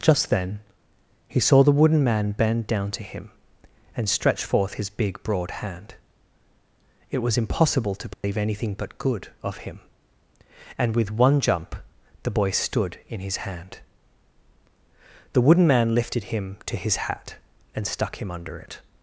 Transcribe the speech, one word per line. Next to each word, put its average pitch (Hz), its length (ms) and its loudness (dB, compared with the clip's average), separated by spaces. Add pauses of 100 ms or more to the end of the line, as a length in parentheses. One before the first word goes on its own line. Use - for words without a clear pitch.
Just - 300 4
then 98 300 -2 (640)
he - 120 0
saw 135 240 6
the 143 80 6
wooden 151 320 4
man 107 280 2
bend 110 340 0
down 101 260 -2
to - 120 -10
him 92 260 -12 (680)
and 110 140 -2
stretch - 340 0
forth 98 340 0
his 104 140 -6
big, 98 340 -2
broad 90 280 -2
hand. 95 440 -10 (1160)
It 135 80 -2
was 117 180 0
impossible 113 580 0
to - 140 -12
believe 101 280 -4
anything 104 380 -2
but - 240 -10
good 120 300 -4 (140)
of 101 220 -8
him; 90 160 -12 (960)
and 117 180 0
with 110 160 2
one 131 300 4
jump, 85 340 -2 (480)
the 117 80 -2
boy 101 200 2
stood - 580 -2
in 110 100 -8
his 95 240 -6
hand. 90 360 -10 (1500)
The 127 80 4
wooden 165 260 6
man 117 280 4
lifted 117 300 -2
him 98 420 -6
to - 100 -4
his 101 180 -2
hat - 400 -8 (400)
and 107 100 -6
stuck - 360 -6
him 98 100 -4
under 85 260 -8
it. - 220 -14 (240)